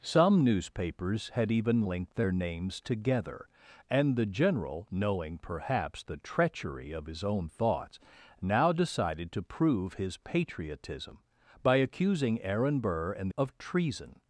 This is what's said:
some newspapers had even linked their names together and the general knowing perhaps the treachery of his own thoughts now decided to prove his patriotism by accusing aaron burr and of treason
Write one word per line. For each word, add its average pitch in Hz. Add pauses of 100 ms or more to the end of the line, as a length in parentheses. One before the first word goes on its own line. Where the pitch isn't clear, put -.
some 175
newspapers 92
had 113
even 113
linked 90
their 95
names 90
together 110 (400)
and 135
the 117
general 98
knowing 90
perhaps 87
the 87
treachery -
of 80
his 82
own 98
thoughts - (420)
now 117
decided 87
to 101
prove 107
his 95
patriotism - (460)
by 131
accusing 135
aaron 123
burr 90
and 95
of 135
treason -